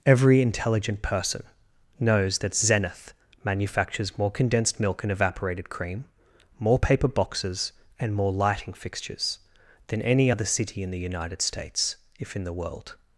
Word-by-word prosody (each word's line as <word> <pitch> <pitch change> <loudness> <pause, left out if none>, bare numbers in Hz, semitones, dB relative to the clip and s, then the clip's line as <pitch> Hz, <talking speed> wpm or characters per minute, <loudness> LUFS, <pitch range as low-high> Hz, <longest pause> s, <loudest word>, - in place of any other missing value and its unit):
Every 130 -1 +8
intelligent 110 -2 0
person - - -1 0.6
knows 95 -4 +3
that 100 -2 -3
Zenith 105 -5 +3 0.3
manufactures 100 0 -1
more 100 -1 0
condensed 115 0 +2
milk 100 +1 -1
and 105 - -1
evaporated 95 -1 -1
cream, 90 +8 -7 0.5
more 120 +4 +4
paper 135 +2 +4
boxes, 100 -7 -2 0.3
and 110 -4 -2
more 100 -1 +1
lighting 100 +1 0
fixtures, - - -5 0.5
than 110 -1 -3
any 125 +3 +5
other 115 -2 +1
city 105 0 -1
in 95 - -6
the 90 - -6
United 90 0 -6
States, - - 0 0.2
if - - -9
in 95 - -6
the 85 - -6
world. 85 -1 -9
100 Hz, 145 wpm, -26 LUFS, 95-115 Hz, 0.6 s, Every